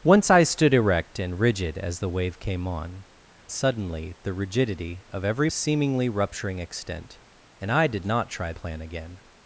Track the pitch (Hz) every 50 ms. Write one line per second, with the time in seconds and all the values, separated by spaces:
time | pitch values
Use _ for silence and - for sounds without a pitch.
0 | - 156 190 208 190 - 190 175 165 - - - 156 147 131 127 110 101 90 82
1 | 80 - - - 95 90 90 87 110 120 110 95 92 80 73 92 90 87 87 -
2 | 104 92 85 92 90 92 87 - - 104 95 87 90 92 90 80 80 87 90 95
3 | 95 - _ _ _ _ - - - - - - - 135 123 113 101 90 82 80
4 | 80 80 85 _ - 98 92 95 98 95 95 123 131 110 95 80 85 85 87 92
5 | - - - 98 90 101 110 127 151 160 - - - 151 151 147 143 139 135 127
6 | 127 123 104 101 101 - - - - 101 92 90 87 - - - - - 85 80
7 | 80 - - - - _ _ _ _ _ _ _ 98 101 120 151 160 147 113 98
8 | 87 98 113 120 104 - - - 90 82 82 - - 87 80 80 80 80 85 82
9 | 80 85 90 95 _ - _ _ _